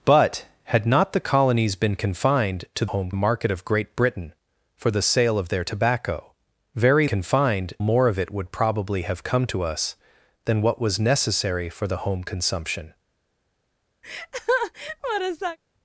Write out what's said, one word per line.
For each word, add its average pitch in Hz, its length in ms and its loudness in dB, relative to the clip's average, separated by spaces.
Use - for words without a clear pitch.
But, 139 420 4
had 113 220 2
not 143 260 2
the 196 60 0
colonies 120 560 2
been 104 200 0
confined 101 680 0
to - 100 0
home 98 300 -4
market 107 360 0
of 92 140 -4
Great 107 320 -2
Britain 101 380 -2
for - 140 0
the 101 120 0
sale 117 360 2
of 90 100 -4
their 90 160 -2
tobacco, 110 720 -2
very 139 340 4
confined 107 720 0
more 117 320 2
of 95 100 0
it 90 120 -2
would 98 200 -6
probably 104 520 -2
have 90 200 -4
come 127 240 0
to 92 160 -4
us 80 320 -4
than 110 160 2
what 113 200 2
was 104 180 0
necessary 101 680 0
for - 180 -6
the 92 100 -2
home 92 260 -4
consumption. 85 680 -6